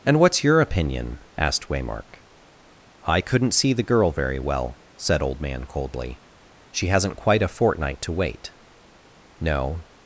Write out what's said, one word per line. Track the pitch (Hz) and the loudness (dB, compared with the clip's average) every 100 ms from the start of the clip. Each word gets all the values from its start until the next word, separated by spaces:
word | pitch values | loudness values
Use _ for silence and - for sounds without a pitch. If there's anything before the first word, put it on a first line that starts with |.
"And | - 151 | 4 4
what's | 180 - | 4 4
your | 143 160 | 2 4
opinion?" | 147 98 73 65 62 64 - - | 2 0 0 -2 -6 -10 -12 -4
asked | 76 - - | -2 -2 -4
Waymark. | 71 60 55 - - - - - - - - - - | -6 -6 -10 -12 -20 -20 -20 -20 -20 -20 -20 -20 -8
"I | - 85 | 0 0
couldn't | - 127 123 | 2 0 2
see | - 139 | 2 2
the | 123 | 0
girl | - 117 92 | 2 4 4
very | 76 65 67 | 2 -2 -2
well," | 67 69 62 - - - | -4 -4 -4 -10 -20 -8
said | - 78 | 0 0
old | 69 65 | 0 -4
man | 71 65 | -6 -6
coldly. | 65 73 65 64 62 64 - - - - - | -8 -8 -6 -8 -10 -12 -20 -20 -20 -20 -10
"She | - 90 | -4 2
hasn't | 95 95 - | 2 2 0
quite | - 107 | 2 2
a | 95 | 2
fortnight | - 117 - 71 69 | 2 2 2 -4 -4
to | - | -6
wait." | 82 85 - - - - - - - - - - - | -2 -2 -4 -18 -20 -20 -20 -20 -20 -20 -20 -20 -4
"No." | 80 71 65 85 - - | -2 0 -2 -6 -12 -20